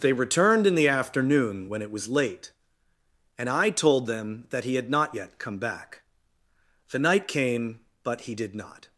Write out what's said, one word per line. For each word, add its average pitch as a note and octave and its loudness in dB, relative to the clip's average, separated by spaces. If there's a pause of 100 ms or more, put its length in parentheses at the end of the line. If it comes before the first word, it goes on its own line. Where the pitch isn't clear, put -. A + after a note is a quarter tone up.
They C3+ 4
returned F#3 4
in F#3+ 4
the D3+ 4
afternoon C3 0
when G#2+ -6
it G#2 -10
was G#2 -8
late, A#2+ -2 (840)
and A#2+ -4
I E3+ 2
told C3+ 4
them A2 -6
that B2 -6
he B2+ -2
had B2 -2
not D3 0
yet G2 -12
come G2+ -8
back. G#2 -8 (880)
The C3 -4
night F3+ 2
came, A#2+ -2 (220)
but A#2+ -4
he A#2 -10
did G#2+ -6
not. - -14